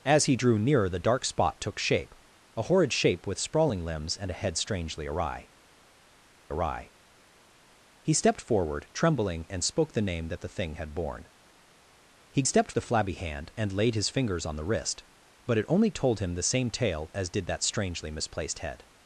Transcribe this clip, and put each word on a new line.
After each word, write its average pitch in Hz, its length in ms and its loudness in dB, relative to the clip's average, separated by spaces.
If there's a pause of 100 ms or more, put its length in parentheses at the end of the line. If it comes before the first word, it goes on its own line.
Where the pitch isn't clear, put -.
As 143 200 6
he 139 100 6
drew 117 220 6
nearer 107 320 4
the 90 100 -2
dark 113 240 2
spot - 380 0
took - 160 -6
shape; - 380 0 (420)
a 113 60 -2
horrid 165 280 4
shape - 360 2
with 95 100 -4
sprawling 127 480 0
limbs 80 320 -4
and 98 140 -6
a - 80 -8
head 90 180 -2
strangely 82 480 -4
awry 71 440 -4 (960)
awry. 71 440 -4 (1080)
He 156 140 0
stepped - 260 2
forward, 80 540 0
trembling, 104 560 0
and 92 160 -4
spoke - 260 0
the 107 160 0
name 82 220 -4
that 87 100 -6
the 87 100 -10
thing 80 260 -6
had 78 200 -10
borne. 73 320 -6 (1040)
He 139 140 0
stepped 220 280 2
the 113 80 0
flabby 104 320 0
hand, 78 420 -8
and 107 160 -2
laid 107 220 2
his 107 160 0
fingers 98 380 -2
on 76 100 -4
the 76 80 -6
wrist; 92 380 -4 (420)
but 113 140 2
it 104 100 0
only 202 220 4
told 120 300 0
him 87 120 -2
the 87 100 -4
same 127 280 0
tale 80 420 -2
as 95 160 -4
did 98 160 -2
that 82 180 -4
strangely 90 460 -4
misplaced 80 500 -6
head. 71 280 -10 (200)